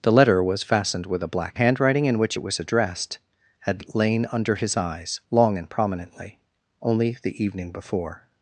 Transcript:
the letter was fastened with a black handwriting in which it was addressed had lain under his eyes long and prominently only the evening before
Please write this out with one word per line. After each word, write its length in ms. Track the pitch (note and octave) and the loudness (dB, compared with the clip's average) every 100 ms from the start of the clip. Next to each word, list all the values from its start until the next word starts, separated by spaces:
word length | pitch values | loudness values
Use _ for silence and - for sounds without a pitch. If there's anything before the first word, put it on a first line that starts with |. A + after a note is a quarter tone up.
the 80 | A#2+ | 6
letter 320 | A#2 C3 F#2 | 8 8 6
was 200 | F#2 G2 | 2 -2
fastened 420 | - G#2+ G2 F2+ | 0 0 0 -6
with 160 | F2+ F2+ | -4 -6
a 60 | E2+ | -4
black 320 | F2+ F2 - | -4 -6 2
handwriting 480 | A#2+ B2+ C3+ C#3 | 2 4 2 2
in 140 | C#3+ A2+ | 0 2
which 200 | A2 A#2+ | 0 -2
it 60 | |
was 160 | F#2+ - | -6 -6
addressed 580 | E2 A#2 F#2+ F#2 - - _ _ _ _ | 0 0 0 -4 -12 -12 _ _ _ _
had 340 | - F#2+ - | -6 -6 -4
lain 320 | A2 G#2+ A2+ A#2+ | 0 2 2 -2
under 260 | A#2 A2 G#2 | -2 -2 -2
his 200 | A2 A2 | -2 -2
eyes 440 | F2 E2 F2 - _ | -4 -6 -10 -12 _
long 260 | A#2 A#2 F#2+ | 4 4 2
and 120 | E2+ | -4
prominently 720 | - G#2 F2+ F2 - F#2 _ _ _ _ _ | -2 -2 -4 -10 -14 -16 _ _ _ _ _
only 340 | A#2+ A2+ A#2 B2 | -2 0 0 -2
the 200 | - - | -8 -2
evening 280 | G#2 F#2 F2+ | -4 -4 -10
before 580 | F2+ - F#2+ E2 D#2+ _ _ | -12 -6 -6 -6 -12 _ _